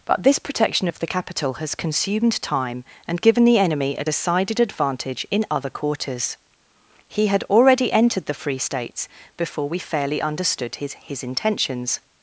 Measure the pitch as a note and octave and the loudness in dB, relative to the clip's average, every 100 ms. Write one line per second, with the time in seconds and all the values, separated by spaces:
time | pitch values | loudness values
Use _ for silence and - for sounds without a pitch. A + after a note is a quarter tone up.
0 | - G3 F#3 C#4 - - A3 - F3+ - | 0 4 4 2 -2 -2 0 0 -2 -2
1 | D#3+ F#3 - - C#3 B2+ D#3 - E3 D3+ | -4 -4 -6 -4 -4 -4 -8 -4 -4 -2
2 | - G#3 A#3 - - C#3+ B2+ B2 - - | -2 2 2 0 -2 -2 -2 -6 -12 -16
3 | - E3+ A3+ A3+ A#3+ A#3 F#3 D3 C#3 C3 | -6 4 4 6 6 6 4 2 0 -2
4 | D3 D3+ - F3 F#3+ A3 A3+ - C#3+ C3 | -4 -2 0 0 0 0 0 0 -2 -2
5 | C3+ C3 - D#3 D#3 D3 C3 - D3 D3 | -6 -8 -2 -2 0 -2 -2 -4 -4 -4
6 | - B2 - - _ _ _ _ _ _ | -6 -6 -6 -8 _ _ _ _ _ _
7 | _ - G#3+ G3+ - G#3 C4 B3+ B3+ G#3+ | _ 0 2 2 4 6 6 4 2 4
8 | A#3 - D3+ C#3+ - C3 - C3 A#2+ - | 4 2 -4 -6 -4 -4 -4 -4 -6 -10
9 | - - - - F3 - C#3+ F3 - D3+ | -14 -16 -20 -6 -4 -2 -4 -4 -4 -2
10 | C#3+ D3+ D3+ D3+ F#3 - A#2+ - C#3+ - | -2 -2 -2 -2 -4 -4 -6 -6 -8 -10
11 | - C#3 B2 B2+ A3 D3 - B2 B2 - | -10 -8 -6 -2 -2 -2 -2 -4 -4 -6
12 | _ _ | _ _